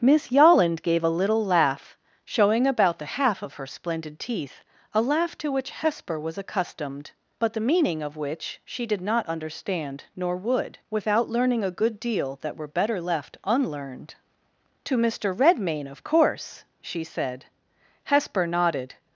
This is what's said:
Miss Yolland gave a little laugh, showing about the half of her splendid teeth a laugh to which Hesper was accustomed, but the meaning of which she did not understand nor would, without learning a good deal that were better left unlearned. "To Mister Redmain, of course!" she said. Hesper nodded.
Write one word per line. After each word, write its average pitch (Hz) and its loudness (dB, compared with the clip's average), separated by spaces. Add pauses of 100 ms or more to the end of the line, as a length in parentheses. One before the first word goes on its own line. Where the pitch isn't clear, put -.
Miss 285 4
Yolland 247 6
gave 165 2
a 165 2
little 208 0
laugh, 160 2 (300)
showing 220 2
about 214 2
the - -10
half 240 0
of 139 -10
her 135 -8
splendid 160 -6
teeth 180 -6 (320)
a 220 4
laugh 311 0
to 302 -4
which 269 -2
Hesper 226 -4
was 160 -4
accustomed, 143 -6 (260)
but 226 0
the 220 -2
meaning 247 2
of 151 -6
which 143 -6
she - -8
did 196 -2
not 214 -2
understand 160 -6 (100)
nor 180 -2
would, 185 -2 (100)
without 214 0
learning 240 0
a 190 0
good 208 -2
deal 156 -2
that - -6
were 156 -8
better 196 -2
left 170 -4
unlearned. 147 -2 (680)
"To 262 0
Mister 226 0
Redmain, 196 2
of 139 -14
course!" - 0 (160)
she - -6
said. 135 -6 (600)
Hesper 285 0
nodded. 170 0 (200)